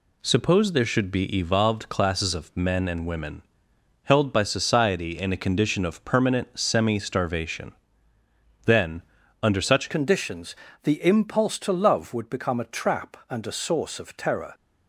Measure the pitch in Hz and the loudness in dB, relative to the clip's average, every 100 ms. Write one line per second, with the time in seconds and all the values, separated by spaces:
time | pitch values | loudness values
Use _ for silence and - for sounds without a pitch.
0 | _ _ - 127 - 185 214 156 113 - | _ _ 0 0 4 2 2 0 0 0
1 | 95 92 95 98 85 95 110 110 - - | 0 -2 -2 -2 0 2 2 0 -6 0
2 | 98 95 95 87 - - 90 92 92 85 | 0 0 -2 -4 -6 -2 0 0 -2 -4
3 | 85 82 76 82 _ _ _ _ _ _ | -4 -6 -8 -12 _ _ _ _ _ _
4 | - 143 139 117 101 95 - 120 110 90 | 2 4 4 0 0 -2 2 4 4 0
5 | 85 80 95 92 98 92 107 - 87 - | -4 -4 -2 -2 0 2 2 0 -4 -6
6 | - 127 127 127 - - - 117 110 104 | -2 2 2 0 -4 -6 0 2 2 0
7 | - 98 87 85 82 - - - _ _ | 0 -2 0 -4 -4 -8 -12 -16 _ _
8 | _ _ _ _ _ _ - 113 82 85 | _ _ _ _ _ _ 4 4 4 -6
9 | _ _ _ _ 110 98 - 135 - 160 | _ _ _ _ 0 2 2 2 2 -2
10 | 139 190 - 87 85 - - - - 151 | 0 0 0 -10 -12 -18 -20 -4 -2 2
11 | 170 214 208 220 214 - - 180 208 110 | 4 4 2 0 -2 -2 -2 2 4 2
12 | 82 120 110 127 - 120 113 - 202 135 | -2 -8 -6 -4 -2 -2 -4 -4 -2 -2
13 | - - _ 120 104 - - 160 101 - | -6 -20 _ -8 -6 -8 -2 -2 -2 -10
14 | - - 165 110 76 - _ _ | -14 -6 -4 -4 -6 -16 _ _